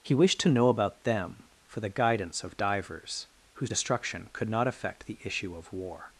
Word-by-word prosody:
He 140 - +2
wished 185 +6 +7
to 180 - +6
know 125 -2 +7
about 110 -5 +1
them 110 -7 -2 0.2
for - - -9
the 105 -2 -4
guidance 105 -6 +1
of - - -12
divers, 100 -2 -3 0.3
whose - - -5
destruction - - -1
could 115 - -4
not 115 +3 +2
affect 130 - -6
the - - -10
issue 90 -3 -4
of 80 +3 -16
war. 95 -3 -10
110 Hz, 195 wpm, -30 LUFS, 95-120 Hz, 0.3 s, wished